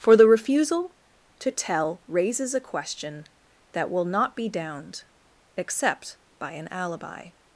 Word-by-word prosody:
For 225 -1 +11
the 225 0 +11
refusal 300 +10 +3 0.4
to 260 - -2
tell 160 -3 -2
raises 235 - 0
a 260 0 -3
question 150 0 -7 0.5
that 165 -1 -2
will 180 0 0
not 205 +9 0
be 230 -3 -4
downed, 155 -7 -8 0.5
except - - -2 0.2
by - - -8
an 160 +1 -11
alibi. 180 -3 -8
185 Hz, 135 wpm, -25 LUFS, 165-255 Hz, 0.5 s, For